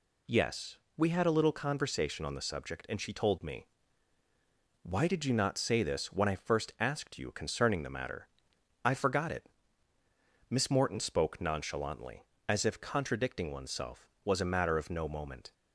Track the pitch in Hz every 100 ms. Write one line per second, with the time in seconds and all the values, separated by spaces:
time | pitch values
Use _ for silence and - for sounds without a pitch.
0 | _ _ - 117 73 - - - _ -
1 | 165 175 175 156 156 - 143 143 143 -
2 | 73 - 76 69 - 71 - 82 - 104
3 | - 104 107 92 78 65 - _ _ _
4 | _ _ _ _ _ _ _ _ - 90
5 | 170 185 143 117 98 - - 117 80 71
6 | - 92 101 95 - 110 - - 117 151
7 | - - 62 - 78 - 120 92 67 65
8 | 64 - - _ _ _ _ _ 120 135
9 | 135 139 160 - _ _ _ _ _ _
10 | _ _ _ _ _ 123 - 135 135 98
11 | - 90 80 - 85 78 - 71 71 65
12 | 62 50 _ _ - 104 113 - - 143
13 | 135 110 127 - 80 69 69 - 62 60
14 | _ _ 101 95 90 92 85 80 - 85
15 | 78 76 73 62 - _ _